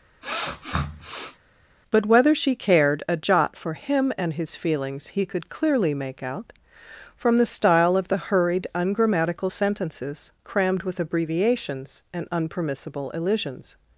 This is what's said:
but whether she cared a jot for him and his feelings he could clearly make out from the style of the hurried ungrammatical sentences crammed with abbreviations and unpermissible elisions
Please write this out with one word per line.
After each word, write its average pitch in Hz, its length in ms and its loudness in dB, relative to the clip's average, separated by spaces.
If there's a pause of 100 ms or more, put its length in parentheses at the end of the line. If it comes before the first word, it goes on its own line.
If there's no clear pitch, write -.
(1900)
but 214 140 4
whether 240 280 6
she 269 220 0
cared 151 520 4
a 175 80 0
jot 170 400 2
for - 180 -6
him 269 440 0
and 165 160 -2
his 156 220 -6
feelings 139 520 -4
he 196 180 -2
could 180 240 -6
clearly 247 440 0
make 135 300 -6
out 139 280 -8 (640)
from 233 220 2
the 240 80 4
style 175 500 4
of 190 120 0
the - 100 0
hurried 180 580 0
ungrammatical 185 760 0
sentences 175 840 -4 (120)
crammed 185 400 0
with 185 160 -4
abbreviations 165 1040 -2 (100)
and 175 180 -6
unpermissible 160 840 -4
elisions 170 600 -4 (220)